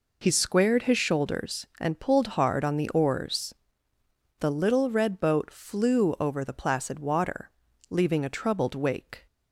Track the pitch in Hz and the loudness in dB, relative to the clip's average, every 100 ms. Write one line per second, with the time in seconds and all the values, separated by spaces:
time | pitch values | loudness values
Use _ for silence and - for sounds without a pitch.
0 | _ _ 185 - - 185 202 240 254 240 | _ _ 0 0 2 2 4 2 2 0
1 | - 156 143 - - - - - 160 156 | 2 0 0 -4 -6 -10 -12 -6 -4 -4
2 | - 269 226 - 131 139 147 147 151 160 | 2 2 2 0 0 2 -2 -2 0 2
3 | 151 127 - - - - _ _ _ _ | 2 0 -4 -8 -8 -14 _ _ _ _
4 | _ _ _ _ 151 143 190 254 269 220 | _ _ _ _ -2 0 2 2 2 0
5 | 220 185 156 151 - - - 202 240 254 | 0 0 2 2 -2 -14 -10 -2 2 4
6 | 185 - 147 139 135 - 156 135 - 139 | 2 2 -2 -2 -8 -4 -2 -2 -4 -6
7 | 143 156 180 - - _ _ _ _ 180 | -2 0 -2 -6 -14 _ _ _ _ 0
8 | 180 156 139 - 226 196 127 135 143 - | 2 0 -2 -4 -4 -2 -2 -2 -4 -4
9 | _ - _ _ _ | _ -20 _ _ _